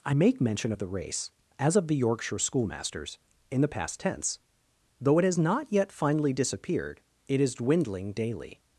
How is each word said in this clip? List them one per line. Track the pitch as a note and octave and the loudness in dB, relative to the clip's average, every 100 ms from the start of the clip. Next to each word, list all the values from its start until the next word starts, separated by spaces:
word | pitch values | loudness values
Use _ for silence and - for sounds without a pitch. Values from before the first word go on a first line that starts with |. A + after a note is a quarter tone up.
I | C#3+ | 2
make | C#3+ G3+ C4 | 4 4 4
mention | A#2+ G2+ A2+ | 0 0 -4
of | G#2 | -4
the | |
race, | F#2 F#2+ - - - _ _ - | -4 -6 -6 -8 -10 _ _ 0
as | C#3 G3 | 2 2
of | D#3+ | 2
the | |
Yorkshire | D3 A#2 A#2 - G#2 | 2 2 0 -4 -4
schoolmasters, | - C3+ A2 D2 - D#2+ D2 - _ _ _ | -2 0 -2 -4 -8 -10 -12 -14 _ _ _
in | C3 | 0
the | D3 | 0
past | - D#2+ - | 0 -6 -4
tense. | F#3+ - - - _ _ _ _ _ _ | -4 -4 -6 -8 _ _ _ _ _ _
Though | B2+ D#3+ | 2 4
it | |
has | F#3 F3 | 4 2
not | D#3+ B3 D4+ | 2 0 0
yet | G3+ G3 | 0 0
finally | - D3+ D3+ D3 | -2 0 2 0
disappeared, | C3+ B2 - - D3 D2 D2 _ _ - | 0 -2 -4 -4 -4 -4 -12 _ _ -4
it | C#3 | 0
is | C#3 | 0
dwindling | - A#2+ E3+ C3 F#2+ G2+ | 0 2 2 2 -4 -6
daily. | G2+ A2+ G2 B1 - _ | -4 -4 -6 -12 -18 _